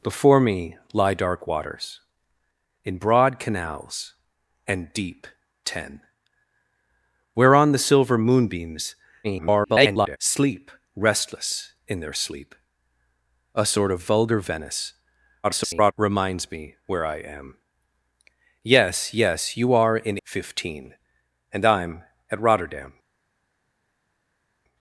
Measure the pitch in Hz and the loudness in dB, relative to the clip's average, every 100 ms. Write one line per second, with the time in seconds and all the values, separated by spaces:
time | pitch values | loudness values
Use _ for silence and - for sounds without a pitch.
0 | 110 - 143 139 123 95 82 - _ 107 | -8 4 6 6 4 -2 -8 -14 _ 0
1 | 98 95 92 87 - 78 - - - - | 0 0 -2 -4 -4 -6 -6 -12 -14 -16
2 | _ _ _ _ _ _ _ _ - 90 | _ _ _ _ _ _ _ _ -10 -4
3 | 101 120 135 127 - 101 82 73 - - | 2 4 4 0 -6 -4 -6 -10 -12 -14
4 | - _ _ _ _ _ - 95 82 110 | -14 _ _ _ _ _ -6 -6 -4 -6
5 | 92 - - _ _ _ - - 71 73 | -8 -10 -20 _ _ _ -10 -10 -12 -16
6 | _ _ _ _ _ _ _ _ _ _ | _ _ _ _ _ _ _ _ _ _
7 | _ _ _ - 131 143 151 139 - 139 | _ _ _ 4 6 8 6 2 4 4
8 | 123 117 110 127 113 90 82 78 - - | 4 2 4 2 2 -4 -10 -10 -12 -14
9 | _ _ 107 95 85 104 104 110 135 104 | _ _ -8 -4 0 0 2 4 4 2
10 | 101 69 - - 139 92 - - _ - | -2 -2 -4 0 0 -2 -16 -20 _ 0
11 | 107 104 - - - - - _ - 92 | 0 0 -4 -8 -8 -10 -12 _ -10 -8
12 | 78 - - 71 67 _ _ _ _ _ | -6 -8 -8 -10 -16 _ _ _ _ _
13 | _ _ _ _ _ 113 107 107 101 90 | _ _ _ _ _ -2 0 0 0 -2
14 | 85 107 113 110 90 82 71 - - _ | 0 2 2 0 -2 -8 -8 -10 -10 _
15 | _ _ _ _ 104 - - 87 104 - | _ _ _ _ -4 -4 -4 2 2 2
16 | 104 101 95 92 - 80 76 _ - 90 | -2 0 -2 -6 -10 -12 -14 _ -8 -4
17 | 80 76 73 73 69 - _ _ _ _ | -4 -6 -12 -16 -18 -20 _ _ _ _
18 | _ _ _ _ _ _ 113 131 95 82 | _ _ _ _ _ _ 4 4 4 -2
19 | - 107 104 82 - - 123 120 113 110 | -4 0 0 0 -6 -2 2 4 2 0
20 | 110 101 - 101 - - 90 76 65 _ | -4 -8 -8 -10 -8 -10 -10 -12 -16 _
21 | _ _ _ _ _ 101 110 101 85 82 | _ _ _ _ _ 2 4 4 0 -10
22 | - _ _ 101 113 107 82 73 69 _ | -18 _ _ -2 2 2 0 -10 -14 _
23 | _ _ _ _ _ _ _ _ _ _ | _ _ _ _ _ _ _ _ _ _
24 | _ _ _ _ _ _ _ _ | _ _ _ _ _ _ _ _